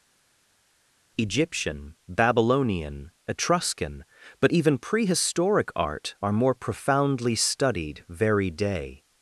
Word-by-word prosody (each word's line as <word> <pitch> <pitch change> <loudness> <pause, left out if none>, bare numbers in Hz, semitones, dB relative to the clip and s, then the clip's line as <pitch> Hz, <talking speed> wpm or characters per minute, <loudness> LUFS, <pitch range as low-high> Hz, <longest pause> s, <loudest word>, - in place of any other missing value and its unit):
Egyptian, 95 - -2
Babylonian, 110 - +1 0.2
Etruscan, 90 - -1 0.4
but 135 - +4
even 160 -4 +3
prehistoric 190 - +1
art, - - -4
are 100 0 -1
more 125 +5 +3
profoundly 135 -2 0
studied 80 - 0
very 100 +1 +1
day. 80 -6 -5
115 Hz, 85 wpm, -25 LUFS, 85-140 Hz, 0.4 s, but